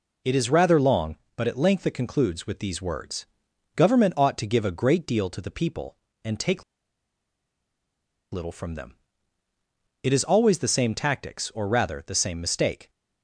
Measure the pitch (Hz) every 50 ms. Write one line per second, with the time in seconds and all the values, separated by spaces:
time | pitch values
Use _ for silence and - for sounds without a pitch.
0 | _ _ _ _ _ 127 127 139 120 113 143 165 180 175 170 147 127 139 120 90
1 | 78 80 78 _ _ _ _ - 117 117 - 123 151 190 202 180 - 156 - -
2 | 127 110 - 151 131 95 82 82 - - 95 _ - 98 87 - 92 90 80 62
3 | - - - - - _ _ _ _ _ _ _ _ _ _ - 151 196 254 247
4 | 220 185 - 147 139 139 - - 120 101 117 117 104 98 85 - 117 127 156 190
5 | 147 - 123 107 98 90 - - 90 101 _ - 165 165 160 - 69 67 _ _
6 | _ _ _ _ _ 110 110 - - 175 190 - - _ _ _ _ _ _ _
7 | _ _ _ _ _ _ _ _ _ _ _ _ _ _ _ _ _ _ _ _
8 | _ _ _ _ _ _ - 92 80 85 - - - 87 82 73 65 - - _
9 | _ _ _ _ _ _ _ _ _ _ _ _ _ _ _ _ _ _ _ _
10 | - 131 135 131 - - 175 214 240 220 185 - - - - - 123 113 104 -
11 | - 147 139 - - - - - - - _ 113 104 98 113 120 104 80 78 71
12 | - - 92 - - 98 87 85 85 85 - - 160 107 - _ - _ _ _
13 | _ _ _ _